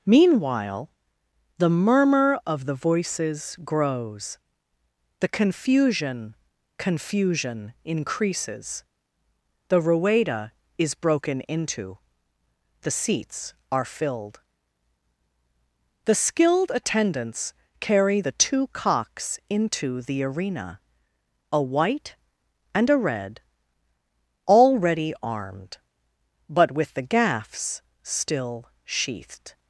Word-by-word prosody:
Meanwhile, 195 - +5 0.7
the 175 -1 +4
murmur 275 +9 +5
of 155 -5 -4
the 145 - -3
voices 160 +1 -2
grows, 125 -9 -3 0.8
the 185 - 0
confusion 190 - +1 0.4
confusion 155 - -2
increases, 165 +5 -4 0.8
the 180 -2 +4
Rueda 170 - +1 0.2
is 155 -4 0
broken 150 -4 -1
into, 145 - -6 0.9
the - - -3
seats - - -3 0.2
are 130 -1 0
filled. 120 -6 -6 1.7
The 220 - +4
skilled 345 - +4
attendants 190 - -1 0.3
carry 200 -1 +3
the 200 - -2
two 270 -1 +3
cocks - - -2
into 195 -12 -2
the 135 +2 -4
arena, 140 - -5 0.7
a 150 0 +2
white 155 - -1 0.6
and 235 +6 +3
a 290 - +7
red, 110 - -4 1.1
already 180 - +6
armed 95 -4 -9 0.7
but - - +5
with 150 +2 -3
the 135 - -4
gaffs 165 - 0 0.2
still 120 -5 -4
sheathed. - - -5
160 Hz, 85 wpm, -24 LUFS, 130-210 Hz, 1.7 s, a